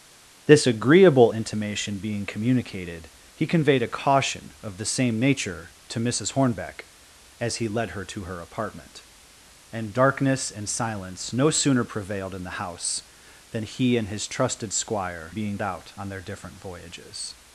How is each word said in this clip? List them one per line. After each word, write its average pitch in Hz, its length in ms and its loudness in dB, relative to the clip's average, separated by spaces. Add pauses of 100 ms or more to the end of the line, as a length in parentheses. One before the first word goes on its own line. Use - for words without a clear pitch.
(480)
This 151 180 10
agreeable 127 680 8
intimation 104 640 -4
being 101 280 -4
communicated, 98 840 -2 (260)
he 156 100 -2
conveyed 139 360 4
a 110 60 -2
caution - 640 0 (100)
of 95 140 -10
the 107 80 -6
same 120 340 0
nature 104 520 0 (180)
to 120 100 -4
Missus 117 320 -4
Hornbeck, 95 540 -2 (560)
as 117 140 -4
he 113 120 -4
led 107 240 -4
her 92 140 -8
to 104 160 -10
her 90 180 -10
apartment; 90 600 -10 (680)
and 110 220 -8
darkness 131 580 2
and 104 200 -8
silence 101 640 -6
no 139 160 4
sooner 135 340 4
prevailed 95 500 -6
in 92 100 -10
the 90 140 -10
house, 90 440 -6 (500)
than 110 120 -4
he 123 340 2
and 110 100 -2
his 104 200 -6
trusted 123 440 -2
squire 87 600 -4
being 101 320 -4
out 92 340 -6
on 98 140 -10
their 98 100 -8
different 92 400 -14
voyages. 85 760 -14 (180)